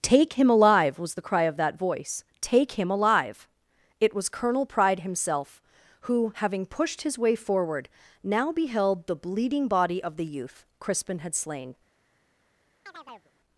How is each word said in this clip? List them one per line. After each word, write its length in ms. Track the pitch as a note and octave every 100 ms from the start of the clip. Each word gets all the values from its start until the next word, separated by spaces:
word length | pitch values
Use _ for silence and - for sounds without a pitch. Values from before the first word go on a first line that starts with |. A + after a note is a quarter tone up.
"Take 320 | - C4 D#4
him 160 | - C4
alive!" 480 | A3+ G#3+ G3+ D3+ C#3+
was 160 | E3+
the 80 | -
cry 220 | - F#3
of 160 | E3 D3+
that 200 | D#3 -
voice. 460 | F#3 D#3+ D3+ - _ _
"Take 320 | - A#3+ C#4+
him 180 | - F3+
alive!" 560 | G3 G#3+ G#3 B2 - - _ _ _ _ _
It 140 | A3
was 160 | G3+ F#3
Colonel 340 | - A#3+ B3+
Pride 360 | C#4 - F#3+ F#3+
himself, 640 | F3+ F3+ - D3 C#3+ - _ _ _ _
who 320 | - A#3+ A3+
having 300 | - G#3 F#3+
pushed 380 | F#3 - D#4+ -
his 140 | D4+ B3+
way 200 | A3+ A3+
forward, 500 | - F#3+ E3+ D3 C3 _ - _
now 300 | F#3+ G#3 D4
beheld 560 | E4 D4+ A3+ G3 F#3+ E3
the 80 |
bleeding 540 | E3 F3 G3 B3 C#4+ C4
body 340 | F#3+ F3 F3
of 140 | E3+ D#3
the 80 |
youth 400 | E3 C#3+ B2 - _ _
Crispin 380 | - F#3 - F3+
had 140 | E3
slain. 420 | - D#3 C#3+ B2+ - _ _ _ _ _ _ _ _ _ _ G4+ E4+ C4+ A3+ _ _ _